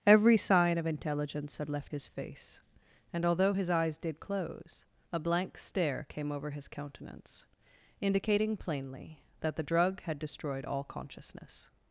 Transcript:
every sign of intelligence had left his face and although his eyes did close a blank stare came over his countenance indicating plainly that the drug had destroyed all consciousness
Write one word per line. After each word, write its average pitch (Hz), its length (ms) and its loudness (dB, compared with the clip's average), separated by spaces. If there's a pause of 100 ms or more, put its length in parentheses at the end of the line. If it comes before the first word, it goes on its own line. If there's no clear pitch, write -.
every 214 300 10
sign 175 440 4
of 160 80 -2
intelligence 147 680 -4
had 147 120 -6
left 143 240 -4
his 147 160 -6
face - 540 -10 (520)
and 170 120 0
although 185 300 4
his 185 180 0
eyes 165 260 2
did 160 240 -4
close - 640 -6 (260)
a 170 80 -2
blank 170 380 0
stare 139 520 -2
came 147 220 -4
over 147 200 -4
his 143 180 -8
countenance - 800 -12 (540)
indicating 208 580 2
plainly 139 640 -6 (180)
that 156 160 0
the 160 60 -2
drug 175 400 2
had 151 160 -4
destroyed 143 480 -6
all 139 180 -2
consciousness - 840 -12 (200)